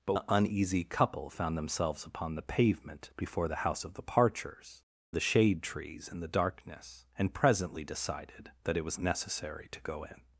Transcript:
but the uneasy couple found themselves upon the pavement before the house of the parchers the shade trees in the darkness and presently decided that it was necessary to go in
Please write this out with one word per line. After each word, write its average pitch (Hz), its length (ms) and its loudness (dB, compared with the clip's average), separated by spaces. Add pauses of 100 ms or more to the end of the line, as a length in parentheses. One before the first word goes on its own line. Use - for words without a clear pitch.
but 98 100 2
the 98 160 0
uneasy 98 560 4
couple - 440 0
found 80 300 -2
themselves 78 480 -2
upon 80 280 -6
the 78 80 -6
pavement - 760 0
before 87 320 -4
the - 80 -4
house - 280 -2
of 82 100 -12
the - 80 -10
parchers - 800 0 (300)
the - 80 0
shade 104 420 4
trees - 460 -10
in 87 120 -8
the 82 80 -6
darkness - 800 -4 (120)
and 98 160 2
presently 92 500 2
decided - 680 -6 (120)
that 85 140 2
it 80 60 0
was 80 160 -4
necessary 80 720 -2
to - 80 -12
go 76 240 -6
in - 220 -16 (140)